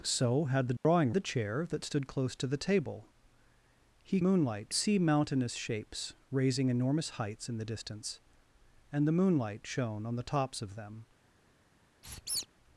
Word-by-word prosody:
So 130 +5 +3
had 135 -1 +1
the 130 - 0
drawing 155 +2 +4
the 195 - +3
chair 130 - -2
that 150 - -4
stood 145 -3 -2
close 130 -2 -3
to 140 - -2
the 145 +2 -1
table. 190 +7 0 1.0
He 195 -2 0
moonlight 145 - +2
see 210 -2 +4
mountainous 150 -7 +2
shapes 110 -3 -5 0.2
raising 135 0 +2
enormous 135 +5 +1
heights 110 0 -7
in 120 - -4
the 110 - -6
distance, 110 -1 -7 0.7
and 145 +1 +3
the 160 +2 +3
moonlight 140 - +2
shone 110 -6 -3
on 120 +1 -4
the 120 - -4
tops 135 -1 -2
of 100 -3 -10
them. 110 0 -14
130 Hz, 150 wpm, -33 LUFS, 115-150 Hz, 1.0 s, drawing